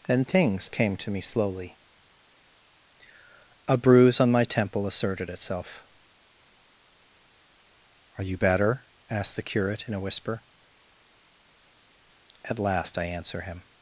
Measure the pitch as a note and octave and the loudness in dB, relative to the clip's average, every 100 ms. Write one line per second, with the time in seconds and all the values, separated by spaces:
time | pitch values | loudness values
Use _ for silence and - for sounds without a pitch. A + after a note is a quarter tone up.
0 | - B2+ C3 F#3 D3 F#2+ - - A2 F#2+ | 0 0 2 2 2 0 -2 0 -2 -2
1 | - G2 - A#2 G2+ F#2 F2+ - - _ | -6 0 0 2 -2 -4 -12 -18 -20 _
2 | _ _ - _ - _ _ _ _ _ | _ _ -20 _ -20 _ _ _ _ _
3 | - - - - - - - C3 B2+ B2 | -20 -20 -20 -20 -20 -12 -2 2 6 8
4 | B2+ - B2 A#2+ A#2+ - G2 G#2+ G2+ - | 8 6 4 2 2 -2 -2 -4 -2 -2
5 | G2+ F#2+ F2+ F2+ - F#2 - - - _ | -2 -4 -8 -4 -4 -4 -8 -18 -20 _
6 | _ _ _ _ _ _ _ _ _ _ | _ _ _ _ _ _ _ _ _ _
7 | _ _ _ _ _ _ _ _ _ _ | _ _ _ _ _ _ _ _ _ _
8 | _ - F#2+ F#2 G2 F#2 G#2 C3 - _ | _ -10 -6 0 2 4 2 0 -8 _
9 | - G#2+ - - - A2+ G2 G#2+ - G2+ | -8 -2 -2 -4 -4 -2 -2 -4 -8 -6
10 | F#2+ - - A2+ - _ - _ _ _ | -4 -4 -4 -10 -12 _ -20 _ _ _
11 | _ _ _ _ _ _ _ _ _ _ | _ _ _ _ _ _ _ _ _ _
12 | _ _ _ - - A2+ G2+ F#2 E2 - | _ _ _ -20 -8 -4 -2 0 0 -2
13 | F2 F2 - F#2 F2 F2 - _ | -6 -4 -4 -6 -10 -14 -18 _